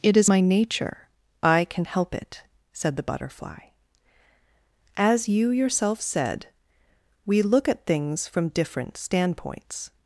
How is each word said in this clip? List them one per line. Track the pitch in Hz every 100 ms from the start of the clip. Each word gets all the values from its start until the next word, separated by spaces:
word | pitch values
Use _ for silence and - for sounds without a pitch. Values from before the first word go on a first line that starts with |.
"It | 214 208
is | 208
my | 190
nature. | 185 190 226 - - - _ _ _ _
I | 165 165
can | 175 -
help | 170 185 175
it," | - - - _ _ _
said | - 160 143
the |
Butterfly. | 143 131 131 - - - - _ _ _ _ _ _ _ _ _ _ _ _ -
"As | 208 233 220
you | 208 233
yourself | 247 262 - 208 226
said, | - 170 123 62 - _ _ _ _ _ _ _
we | - 208
look | 202 254 277
at | 233 -
things | 156 147 156 -
from | - 165
different | - 160 - 123 -
standpoints." | - 185 180 - - - _ - - _